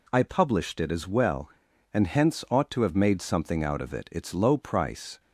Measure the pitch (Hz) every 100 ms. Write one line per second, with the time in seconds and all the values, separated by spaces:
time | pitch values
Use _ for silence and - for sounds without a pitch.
0 | _ 127 120 - 165 98 - - 78 82
1 | 85 107 113 69 71 _ _ _ _ 107
2 | 92 143 156 - - 123 147 127 104 87
3 | 104 95 - 92 78 82 76 71 64 60
4 | - 85 - 87 113 143 - 101 69 57
5 | - - _